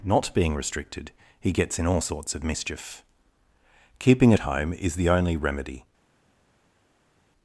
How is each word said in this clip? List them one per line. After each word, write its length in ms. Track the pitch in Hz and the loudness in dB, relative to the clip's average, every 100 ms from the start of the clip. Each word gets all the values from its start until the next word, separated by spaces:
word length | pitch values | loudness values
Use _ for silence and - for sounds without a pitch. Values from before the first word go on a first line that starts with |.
Not 300 | 95 110 - | 2 0 0
being 220 | - 82 | 0 0
restricted 560 | 73 - 76 73 - 73 _ _ _ | -2 -6 -8 -10 -14 -16 _ _ _
he 120 | 98 | -2
gets 260 | 85 85 - | -2 -2 -2
in 80 | 85 | 0
all 140 | 90 | 0
sorts 340 | - 76 76 | -2 -8 -8
of 100 | 76 | -8
mischief. 580 | 78 78 - 76 - - _ _ _ _ _ _ _ _ _ _ | -6 -6 -8 -12 -14 -18 _ _ _ _ _ _ _ _ _ _
Keeping 360 | 123 127 123 | 4 6 8
at 80 | 101 | 6
home 340 | - 67 78 | 2 -4 -4
is 200 | 85 92 | -4 -4
the 160 | 82 87 | 0 2
only 260 | 90 90 80 | 4 2 0
remedy. 520 | 73 69 65 65 _ _ _ _ _ _ _ _ _ _ _ _ _ _ _ _ | -2 -4 -10 -14 _ _ _ _ _ _ _ _ _ _ _ _ _ _ _ _